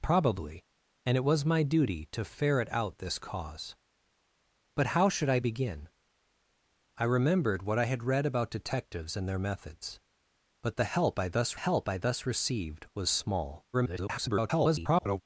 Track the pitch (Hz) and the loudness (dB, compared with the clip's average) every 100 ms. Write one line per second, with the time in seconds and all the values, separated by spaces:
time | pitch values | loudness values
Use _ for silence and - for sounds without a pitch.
0 | - 175 143 95 76 80 _ _ _ _ | 4 4 4 0 -6 -12 _ _ _ _
1 | - 127 135 151 147 160 143 160 127 80 | 0 2 4 2 2 2 4 4 2 0
2 | - - 104 - 147 139 113 120 104 - | -6 -6 -6 -2 0 2 0 -2 -2 -6
3 | 90 - - 95 80 78 - - _ _ | -6 -6 -6 -8 -8 -10 -14 -16 _ _
4 | _ _ _ _ _ _ _ - - 170 | _ _ _ _ _ _ _ -2 0 4
5 | 196 - 143 127 123 113 127 78 76 _ | 2 2 2 2 0 -2 -4 -4 -12 _
6 | _ _ _ _ _ _ _ _ _ - | _ _ _ _ _ _ _ _ _ -4
7 | 120 123 135 185 123 95 98 110 117 127 | 2 4 4 4 2 0 0 0 0 -2
8 | 120 135 143 127 117 110 - 131 - 87 | 0 0 2 0 -2 -4 -4 -6 -4 -10
9 | 82 104 92 95 98 98 87 80 - - | -6 -4 -2 0 -2 -4 -8 -12 -14 -14
10 | _ _ _ _ _ _ 117 - 110 175 | _ _ _ _ _ _ -4 -2 0 2
11 | 151 - 92 113 117 - - 160 - 95 | 2 2 0 0 -2 -2 0 0 0 -2
12 | 120 120 127 117 - 120 82 76 - - | -2 -2 -2 -2 -2 -2 -4 -8 -10 -4
13 | 90 - - 95 71 73 _ 127 123 92 | 0 0 0 -2 -2 -10 _ -2 0 -2
14 | 95 - - 104 113 165 147 156 82 170 | -4 -4 0 0 2 4 4 2 2 2
15 | - 98 | 2 -2